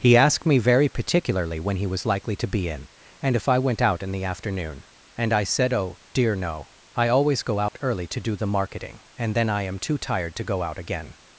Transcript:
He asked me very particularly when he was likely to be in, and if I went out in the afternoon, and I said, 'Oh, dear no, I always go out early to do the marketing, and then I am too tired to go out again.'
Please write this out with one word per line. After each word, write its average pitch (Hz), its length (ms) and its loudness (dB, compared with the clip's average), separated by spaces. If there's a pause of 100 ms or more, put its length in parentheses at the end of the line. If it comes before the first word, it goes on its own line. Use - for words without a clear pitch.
He 120 160 8
asked 143 300 4
me 147 100 6
very 123 320 4
particularly 92 680 0
when 95 160 0
he 95 100 -2
was 92 220 -2
likely 101 300 -2
to 95 100 -2
be 92 200 -2
in, 85 200 -6 (340)
and 135 140 2
if 113 120 0
I 127 120 4
went 131 240 0
out 98 200 2
in 95 100 -4
the 95 120 -4
afternoon, 90 640 -6 (320)
and 113 160 0
I 107 100 2
said, 127 300 0
'Oh, 92 240 -2 (160)
dear 117 200 4
no, 82 340 -4 (280)
I 120 140 2
always 139 320 2
go 104 180 -2
out 104 220 -2
early 101 260 -2
to - 120 -6
do 107 140 -2
the 104 120 -4
marketing, 98 560 -4 (160)
and 110 180 -2
then 113 140 2
I 104 140 -2
am 95 140 -4
too 151 200 -2
tired 90 380 -4
to 101 140 -6
go 95 120 0
out 80 160 -6
again.' 85 380 -8 (220)